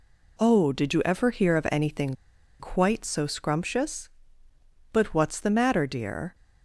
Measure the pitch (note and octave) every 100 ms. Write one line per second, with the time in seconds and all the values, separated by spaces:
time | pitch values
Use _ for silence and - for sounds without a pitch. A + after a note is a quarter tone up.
0 | _ _ _ - A3+ A3+ D3 C3+ C#3+ E3
1 | - F#3 B3 - F3+ D#3+ - D3 D3+ -
2 | C#3 C3 _ _ _ - - - F#3 A3+
3 | - - D3 - - D3+ - A#3+ D4+ -
4 | - - - - - _ - _ - A3
5 | G#3+ D#3+ D#3 - G#3 G#3+ B3 G3 C#3 C3+
6 | G#2 - E3+ _ _ _